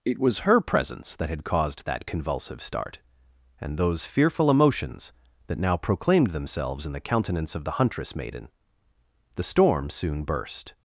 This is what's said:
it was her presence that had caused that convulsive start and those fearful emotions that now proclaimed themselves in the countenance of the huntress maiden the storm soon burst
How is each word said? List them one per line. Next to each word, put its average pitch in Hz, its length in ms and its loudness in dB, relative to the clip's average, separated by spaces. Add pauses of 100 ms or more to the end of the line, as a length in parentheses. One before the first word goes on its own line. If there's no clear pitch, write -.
it 123 140 0
was 127 220 2
her 214 220 4
presence - 540 -2
that 76 140 -2
had 78 140 -4
caused 78 420 0
that 64 220 -6
convulsive 71 560 -4
start - 360 -6 (600)
and 73 180 -6
those 85 300 0
fearful 151 440 2
emotions 135 640 2 (360)
that 80 120 -2
now 90 160 2
proclaimed 120 540 2
themselves 71 560 -4
in 71 80 -6
the 71 60 -6
countenance 90 560 -2
of 76 100 -6
the - 160 -2
huntress - 340 -2
maiden - 320 -8 (880)
the 92 80 -4
storm 85 460 4
soon 76 340 -2
burst - 500 -4 (200)